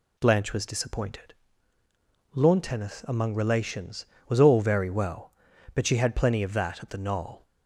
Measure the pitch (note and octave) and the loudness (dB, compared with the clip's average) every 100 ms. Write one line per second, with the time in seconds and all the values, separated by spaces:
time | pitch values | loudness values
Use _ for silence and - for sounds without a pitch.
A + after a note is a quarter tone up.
0 | _ _ A#2+ G#2+ G2+ G#2+ - G#2+ - - | _ _ 2 4 0 -6 -6 -8 -6 -6
1 | G2 - - - _ _ _ _ _ _ | -8 -10 -20 -20 _ _ _ _ _ _
2 | _ _ _ C3 D3+ F#3 - A#2 G#2 - | _ _ _ 2 4 4 0 -6 -6 -10
3 | - A#2 A2+ G#2+ A2 A2+ A2 - F2+ - | -6 -2 -2 0 0 0 -2 -10 -12 -14
4 | - _ _ B2 D3 A#2 G#2+ G#2 F#2 G2 | -16 _ _ 6 8 6 2 0 0 -2
5 | F#2+ E2 - _ _ _ - - - B2 | -4 -6 -16 _ _ _ -6 -4 0 0
6 | B2 - B2+ A2+ G2 G#2+ F2 - - G2 | 0 2 0 2 -2 -2 -4 -6 -12 -8
7 | G2 G2 D#2+ C3 _ _ | -4 -4 -6 -14 _ _